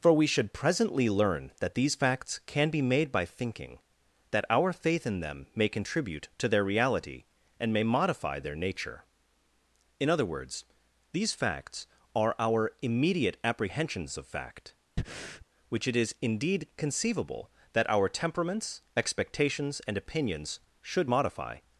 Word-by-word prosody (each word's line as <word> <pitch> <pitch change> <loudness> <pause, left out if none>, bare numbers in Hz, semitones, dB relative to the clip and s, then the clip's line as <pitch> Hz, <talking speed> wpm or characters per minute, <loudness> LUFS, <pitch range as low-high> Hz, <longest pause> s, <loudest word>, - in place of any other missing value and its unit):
For 170 - +9
we 155 -1 +7
should 120 -7 +2
presently 160 - +3
learn 95 -10 +2
that - - -3
these 135 +4 +3
facts 130 -2 +1
can 150 +1 +3
be 155 -2 +1
made 135 +3 +3
by 90 - +2
thinking, 85 - -7 0.5
that - - +2
our 185 +1 +5
faith 165 -2 0
in 105 -6 -1
them 75 -4 -7
may 110 -1 +4
contribute 105 - -3
to - - +2
their 100 - +5
reality, 100 - +1 0.3
and 115 -1 0
may 105 0 +3
modify 115 +3 +1
their 75 - -7
nature; 95 +4 -4 1.0
in - - +2
other - - +4
words, 65 -1 -7 0.5
these 200 +6 +1
facts 70 -9 -3 0.3
are 110 +1 +3
our 115 -1 +2
immediate 140 +9 +2
apprehensions 115 - -2
of - - -10
fact, - - -10 1.0
which 115 +2 -2
it 125 - +1
is 115 -2 +3
indeed 150 - 0
conceivable 170 - -1 0.2
that 115 0 +3
our 100 -3 +5
temperaments, 175 - -2
expectations, 145 -1 0
and 105 -2 -1
opinions 100 - -3 0.2
should - - 0
modify. - - 0
120 Hz, 145 wpm, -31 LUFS, 100-155 Hz, 1.0 s, For